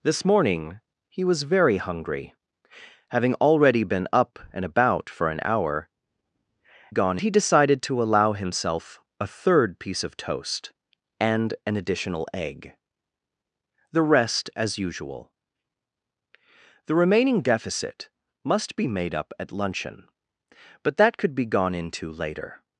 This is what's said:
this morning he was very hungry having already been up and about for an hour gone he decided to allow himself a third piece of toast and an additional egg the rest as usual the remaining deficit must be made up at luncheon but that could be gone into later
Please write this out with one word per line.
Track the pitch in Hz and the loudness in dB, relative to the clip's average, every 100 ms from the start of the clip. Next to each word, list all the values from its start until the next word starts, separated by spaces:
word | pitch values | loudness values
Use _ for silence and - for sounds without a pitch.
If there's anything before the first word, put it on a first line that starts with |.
this | 147 156 | 0 0
morning | 185 208 131 82 78 101 _ _ _ | 2 4 4 0 -6 -14 _ _ _
he | - | -4
was | 180 165 | -2 -2
very | 143 190 160 95 | 0 2 4 2
hungry | 92 85 80 69 - _ _ _ _ - - _ _ | -2 -6 -6 -6 -8 _ _ _ _ -20 -20 _ _
having | 120 123 | 0 0
already | - 143 156 143 117 | 2 4 6 6 4
been | 98 95 92 | 0 -2 2
up | 120 120 - - | 2 0 -4 -14
and | - | -10
about | 92 117 123 87 - | -2 2 2 2 -4
for | - 80 | -4 -2
an | 78 | -2
hour | - 110 80 73 - _ _ _ _ _ _ _ _ - _ | -2 -2 0 -4 -6 _ _ _ _ _ _ _ _ -20 _
gone | 104 95 92 | 0 0 0
he | 214 | 2
decided | 202 - 156 143 143 | 2 4 4 4 2
to | - 127 | 0 -2
allow | 113 107 107 | 2 4 4
himself | 101 92 - 92 82 - - _ _ | 0 -6 -4 -4 -4 -8 -20 _ _
a | 101 | -10
third | - - 165 110 85 | -2 2 4 4 -2
piece | 98 95 | -8 -6
of | 85 - | -8 -8
toast | - 69 - - - _ _ _ _ _ | -8 -8 -6 -10 -12 _ _ _ _ _
and | 113 110 110 - | -2 0 -2 -4
an | - 104 | -4 -4
additional | 90 90 101 85 - | -4 -4 -4 -6 -6
egg | 95 76 71 73 _ _ _ _ _ _ _ _ _ _ _ _ | -6 -8 -10 -20 _ _ _ _ _ _ _ _ _ _ _ _
the | 160 | 0
rest | 156 147 113 - - - | 4 4 4 -4 -6 -4
as | 110 - | -4 -2
usual | 92 - 71 65 58 _ _ _ _ _ _ _ _ _ _ _ _ _ _ _ - | -6 -6 -10 -12 -16 _ _ _ _ _ _ _ _ _ _ _ _ _ _ _ -2
the | 160 | 2
remaining | 175 214 269 233 | 4 4 4 2
deficit | 123 113 98 - - - - _ _ _ | 2 0 -2 -8 -8 -10 -20 _ _ _
must | 139 202 - | -4 -2 -2
be | - 160 | -4 -4
made | 98 87 | -2 -4
up | 78 - - | -4 -8 -12
at | 95 | -10
luncheon | 98 101 90 - - _ _ _ _ _ _ - _ | -4 -4 -4 -10 -14 _ _ _ _ _ _ -20 _
but | - - | -6 2
that | 214 - | 2 2
could | 196 131 | -4 -2
be | |
gone | 113 107 92 | 0 2 0
into | 87 82 - 85 | -2 -6 -8 -12
later | 80 80 78 - - _ | -8 -8 -6 -12 -16 _